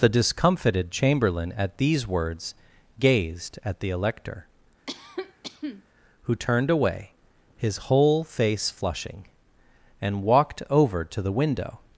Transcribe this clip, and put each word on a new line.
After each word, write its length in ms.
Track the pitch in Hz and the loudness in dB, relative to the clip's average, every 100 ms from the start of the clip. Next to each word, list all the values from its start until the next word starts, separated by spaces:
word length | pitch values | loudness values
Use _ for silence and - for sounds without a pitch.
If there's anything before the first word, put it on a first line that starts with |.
The 80 | 117 | 4
discomfited 800 | 120 113 - 175 185 123 92 87 | 4 0 2 2 4 0 0 -4
Chamberlain 640 | - 135 147 107 85 85 | 0 2 4 2 0 -6
at 220 | 101 98 - | -4 -4 0
these 300 | 135 156 110 | 0 0 0
words 480 | 90 82 82 - - _ _ _ - | -2 -2 -6 -12 -16 _ _ _ 0
gazed 600 | 131 123 82 85 - - | 2 2 0 -8 -14 -8
at 180 | 107 90 | -8 -4
the 100 | 98 | -4
Elector, 560 | 90 104 - - 92 - _ _ _ - - - - - _ - - 294 202 _ _ _ _ | -2 -2 -4 -12 -14 -18 _ _ _ -16 -16 -14 -12 -12 _ -20 -12 -12 -12 _ _ _ _
who 100 | - | -6
turned 380 | 117 - 120 139 | -4 0 0 2
away, 400 | 165 107 87 95 _ _ _ _ - | 2 0 -2 -14 _ _ _ _ -4
his 220 | 113 98 | -4 -4
whole 460 | - 131 147 156 | 0 4 4 2
face 480 | 160 - 110 107 - | -2 -2 0 0 -6
flushing, 560 | - 92 - - 98 - _ _ _ _ _ _ _ | -4 -6 -6 -10 -14 -20 _ _ _ _ _ _ _
and 220 | 101 101 | -4 -2
walked 400 | 101 127 147 - - | 4 4 2 -6 0
over 320 | 143 139 90 | 4 4 0
to 180 | 80 - | -4 -4
the 100 | 95 | -2
window. 460 | 104 156 107 92 - _ | 0 0 -2 -6 -12 _